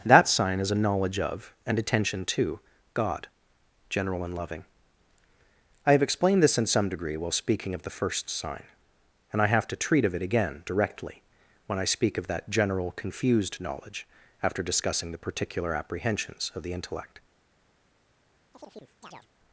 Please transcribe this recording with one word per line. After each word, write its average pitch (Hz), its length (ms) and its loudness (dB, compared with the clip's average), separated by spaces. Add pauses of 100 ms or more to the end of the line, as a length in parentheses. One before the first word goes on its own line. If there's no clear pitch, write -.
That 135 240 10
sign 95 320 2
is 98 120 0
a 104 100 2
knowledge 98 380 0
of, 80 340 -6 (100)
and 113 140 0
attention 104 480 -2
to, 85 340 -2 (360)
God, 101 320 -2 (600)
general 95 360 -2
and 87 100 -6
loving. 85 300 -8 (1200)
I 143 60 6
have 143 100 8
explained 185 400 4
this 151 160 4
in 117 80 2
some 101 240 2
degree 80 280 -4
while 85 140 -4
speaking 98 440 -2
of 87 80 -10
the - 80 -8
first - 400 -6
sign; - 340 -8 (680)
and 107 120 0
I 104 60 4
have 110 200 4
to - 80 -6
treat 135 300 2
of 90 80 0
it 87 80 -4
again 92 440 0
directly, 92 560 -2 (440)
when 98 120 -2
I 95 60 -2
speak - 340 0
of 92 100 -6
that 87 220 -6
general, 95 420 0
confused 107 680 0
knowledge, - 480 -10 (340)
after 95 200 -2
discussing 87 500 -4
the 80 60 -10
particular 85 580 -6
apprehensions 87 800 -6
of 87 80 -10
the 87 80 -8
intellect. 87 480 -10 (2250)